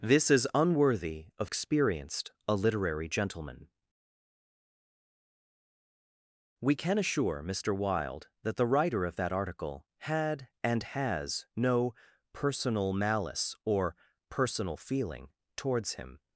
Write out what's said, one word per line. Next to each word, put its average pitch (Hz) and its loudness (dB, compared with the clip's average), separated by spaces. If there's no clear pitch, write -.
This 135 6
is 131 6
unworthy 127 2
of - -4
experienced 101 -2
a 107 4
literary 95 2
gentleman. 80 -4
We 135 2
can 180 0
assure 95 0
Mister 95 -2
Wilde 85 -2
that 107 -4
the 123 2
writer 123 2
of 85 -4
that 90 0
article 87 -4
had, 156 -4
and 117 2
has, 95 -4
no 123 2
"personal 110 0
malice" 101 -2
or 95 2
personal 104 -2
feeling 78 -6
towards 123 -4
him. 65 -16